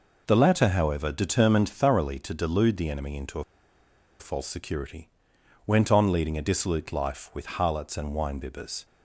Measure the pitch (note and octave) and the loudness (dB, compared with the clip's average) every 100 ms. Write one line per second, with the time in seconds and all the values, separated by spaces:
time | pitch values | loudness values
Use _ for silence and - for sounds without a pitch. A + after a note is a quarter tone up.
0 | _ _ - G#2+ D#3 F3+ A2 F2+ D#2 D2 | _ _ 2 4 6 4 2 4 0 0
1 | D2+ D2+ F#2+ - A2 G#2+ G2+ - C#3 A2 | -4 -2 -2 4 4 6 2 2 2 2
2 | C#2+ C#2 - D#2 E2 F2 A2+ F#2+ D#2+ C#2+ | 0 -6 -10 -6 -2 2 2 0 -4 -4
3 | C#2 D2 C2+ D#2 - _ _ _ _ _ | -8 -8 -8 -8 -10 _ _ _ _ _
4 | _ _ - C#2+ - D#2 - D#2 C2+ - | _ _ -8 -8 -6 -12 -8 -8 -8 -14
5 | - _ _ _ _ _ - G#2+ G#2 G#2 | -20 _ _ _ _ _ 0 2 6 4
6 | G#2 F2 D#2 D#2 D2+ F2+ G2 E2 - D2+ | 6 2 0 -2 -2 -2 -2 -4 -4 -4
7 | C#2 C#2 - D2 - - F2 D#2 D2 - | -4 -6 -12 -14 -12 -2 -2 -2 -6 -8
8 | D2 D2 D2+ C#2 C2+ C#2 B1 - - _ | -6 -4 -4 -6 -10 -12 -12 -14 -16 _